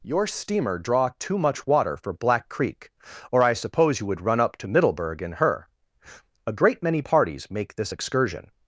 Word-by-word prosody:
"Your 190 Hz, +8 st, 0 dB
steamer 205 Hz, -, -2 dB
draw 125 Hz, +7 st, +1 dB
too 195 Hz, -, -3 dB
much 145 Hz, -5 st, -1 dB
water 145 Hz, +1 st, +3 dB
for -, -, -8 dB
Black -, -, +1 dB
Creek, -, -, -4 dB, 0.4 s
or 125 Hz, 0 st, +6 dB
I 120 Hz, -1 st, +5 dB
suppose 155 Hz, +4 st, +1 dB
you 105 Hz, -, -6 dB
would 100 Hz, -, -4 dB
run 115 Hz, +1 st, +1 dB
up 120 Hz, -, +1 dB
to -, -, -10 dB
Middleburg 80 Hz, 0 st, +1 dB
in 85 Hz, -2 st, -7 dB
her. -, -, +1 dB, 0.8 s
A 110 Hz, -, -2 dB
great 205 Hz, -, +3 dB
many 165 Hz, -2 st, 0 dB
parties 135 Hz, -, +1 dB
make 105 Hz, +1 st, -7 dB
this 110 Hz, -3 st, -4 dB
excursion." 130 Hz, -2 st, -2 dB
125 Hz, 185 wpm, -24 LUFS, 105-160 Hz, 0.8 s, or